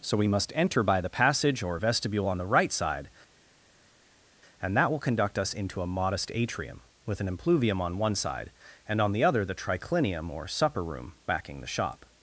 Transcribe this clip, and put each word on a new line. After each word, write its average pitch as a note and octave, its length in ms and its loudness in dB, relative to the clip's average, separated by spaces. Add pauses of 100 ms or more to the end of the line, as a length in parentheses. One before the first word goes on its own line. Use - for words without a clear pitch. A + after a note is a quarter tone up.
So - 160 0
we G#2 100 4
must G2+ 300 2
enter D#3 260 2
by F#2+ 200 4
the F2 80 -4
passage C#3 520 2
or F2 160 -2
vestibule G2+ 520 0
on F#2 100 0
the F2+ 100 -4
right D3 260 2
side, C#2+ 360 -2 (1500)
and F#2+ 160 0
that C#3+ 140 4
will D3 100 -2
conduct G#2+ 380 0
us G2 160 -2
into G2 260 -6
a F2+ 60 -2
modest F#2 480 -2
atrium, A2+ 480 -4 (240)
with G#2 140 -4
an G2 80 -2
impluvium G#2+ 520 2
on F2 180 -2
one G#2+ 180 2
side, B1 360 -6 (360)
and G#2+ 120 0
on G#2 120 2
the A2 120 2
other B2 220 4
the F#2+ 80 -6
triclinium F#2 760 -2
or D#2 180 -8
supper C#3+ 360 0
room, C#2+ 300 -8 (120)
backing D2 360 -4
the B1 60 -10
shop. - 380 -4 (160)